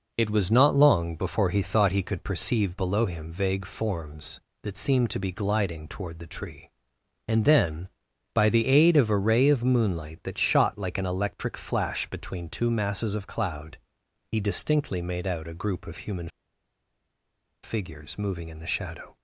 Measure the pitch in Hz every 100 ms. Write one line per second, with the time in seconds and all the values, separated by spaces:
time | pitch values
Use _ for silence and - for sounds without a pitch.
0 | _ - 110 107 90 117 139 139 143 90
1 | 85 82 95 - 92 101 95 110 101 98
2 | 92 92 - 92 - 117 101 87 92 101
3 | 107 80 80 85 95 95 92 - 110 87
4 | 78 78 - - _ _ 107 - - 131
5 | 117 104 95 87 101 107 95 82 78 -
6 | 90 82 82 - 92 71 - _ _ _
7 | _ _ - 110 107 151 85 80 95 _
8 | _ _ _ - 107 113 123 139 165 156
9 | 107 101 101 113 139 135 123 123 107 85
10 | 78 80 - - - 143 117 - 95 95
11 | 92 92 101 - 120 - - 117 92 -
12 | - 85 - 90 85 - 120 113 101 101
13 | 110 104 - - 95 76 78 - _ _
14 | _ _ _ 110 101 - - 151 - 92
15 | 87 87 92 85 80 82 107 92 - 85
16 | - 92 85 _ _ _ _ _ _ _
17 | _ _ _ _ _ _ - 113 87 76
18 | 73 - 104 87 82 80 80 - 90 80
19 | - _